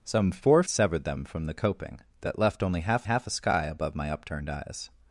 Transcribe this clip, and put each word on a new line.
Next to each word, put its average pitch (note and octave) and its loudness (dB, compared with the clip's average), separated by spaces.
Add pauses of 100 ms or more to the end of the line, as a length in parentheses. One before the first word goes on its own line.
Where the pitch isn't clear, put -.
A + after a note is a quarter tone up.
Some G2+ 2
four D3+ 6
severed E2 2
them D2 -4
from D#2+ -6
the D#2 -4
coping - -2 (200)
that - -4
left G#2 2
only F#2 0
half A2+ 0
half A#2 -2
a - -12
sky D#2+ 0
above D2+ -4
my D2 -4
upturned D2+ -6
eyes. - -10 (180)